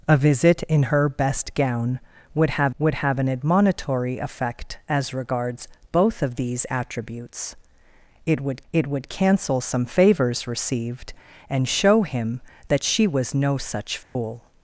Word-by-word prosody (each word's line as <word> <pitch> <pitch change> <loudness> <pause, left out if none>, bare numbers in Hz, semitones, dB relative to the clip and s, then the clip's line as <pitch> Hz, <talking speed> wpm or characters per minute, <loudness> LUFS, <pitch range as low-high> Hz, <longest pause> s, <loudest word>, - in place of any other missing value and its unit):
A 155 0 +7
visit 150 +4 +5
in 155 -3 +3
her 145 +2 +3
best 135 0 -2
gown 125 -2 -1 0.3
would 155 -1 +3
have 140 -4 +1
would 155 0 +1
have 135 -2 0
an 130 0 +1
admonitory 135 -4 +1
effect 130 -4 -6
as 140 -3 -1
regards 125 -1 -4 0.2
both 190 +5 +3
of 135 -4 -1
these 125 -1 -3
attributes; 120 -1 -6 0.7
it 160 -3 +1
would 135 -1 -5
it 160 -4 +2
would 140 -1 -5
cancel 190 -9 +2
some 125 0 -2
favors 130 - +3
received, 120 0 -4 0.3
and 130 -1 0
show 205 - +5
him 125 - -4 0.3
that 145 -1 +1
she 220 -2 +4
was 135 - -2
no 140 0 +1
such 105 -4 -5
fool! 115 -2 -7
135 Hz, 150 wpm, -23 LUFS, 125-150 Hz, 0.7 s, A